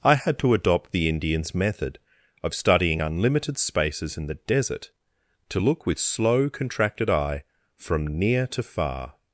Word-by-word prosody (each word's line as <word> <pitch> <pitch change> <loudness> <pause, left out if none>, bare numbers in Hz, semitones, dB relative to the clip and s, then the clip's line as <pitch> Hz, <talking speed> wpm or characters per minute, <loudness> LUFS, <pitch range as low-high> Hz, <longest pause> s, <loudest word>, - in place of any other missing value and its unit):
I 145 - +8
had 145 +1 -1
to 130 -4 +4
adopt 90 -5 +2
the 85 -4 +1
Indian's 80 +1 -1
method 100 +3 -2 0.4
of - - -3
studying 90 -3 +4
unlimited 130 - 0
spaces 75 0 -1
in 80 - -7
the 75 - -6
desert 135 -5 -2 0.6
to - - -1
look - - +1
with - - -1
slow 120 +5 +3
contracted 115 -5 -2
eye 75 0 0 0.3
from 75 -2 -3
near 105 +12 +1
to 125 -1 -4
far. 65 - -5
90 Hz, 155 wpm, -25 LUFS, 80-125 Hz, 0.6 s, I